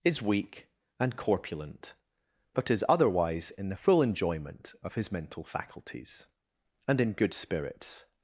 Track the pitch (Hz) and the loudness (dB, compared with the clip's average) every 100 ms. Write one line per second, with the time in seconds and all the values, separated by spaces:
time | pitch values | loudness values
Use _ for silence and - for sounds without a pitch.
0 | 170 160 104 101 101 - - _ _ _ | 2 0 2 0 0 -14 -20 _ _ _
1 | 127 - - 95 - 76 76 - - - | 0 0 0 0 0 -10 -10 -10 -12 -12
2 | _ _ _ _ _ - - 110 - 170 | _ _ _ _ _ -4 0 2 4 4
3 | 131 90 82 82 - - 98 95 - 175 | 4 4 0 0 -4 -4 -8 0 4 6
4 | 127 95 87 80 71 - - - - - | 4 2 0 -2 -6 -10 -12 -10 -6 -4
5 | 107 92 80 - 80 - - - - 60 | -2 -4 -6 -10 -8 -8 -8 -16 -14 -12
6 | 62 - - _ _ _ _ _ - 135 | -10 -10 -12 _ _ _ _ _ 0 2
7 | 117 101 101 - - 85 71 - - - | 2 2 2 2 0 -4 -4 -6 -6 -6
8 | - _ | -10 _